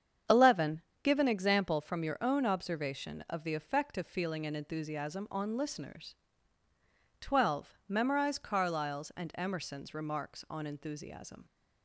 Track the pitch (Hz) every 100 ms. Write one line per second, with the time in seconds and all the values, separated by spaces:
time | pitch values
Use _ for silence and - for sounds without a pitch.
0 | _ _ - 226 262 185 156 160 _ _
1 | 277 285 277 208 196 202 185 151 - 170
2 | 160 - 247 285 240 185 - 160 143 139
3 | - 151 151 165 160 156 - 269 285 -
4 | 170 - 170 156 156 151 147 160 156 151
5 | 151 175 208 196 202 233 294 - 185 -
6 | - - _ _ _ _ _ _ _ _
7 | _ _ - 269 196 147 - _ - 202
8 | 254 285 285 277 - 202 180 160 147 143
9 | 151 - 170 - 190 185 - 143 - 156
10 | 151 151 - - - 156 151 147 156 147
11 | - 73 - - 175 _ _ _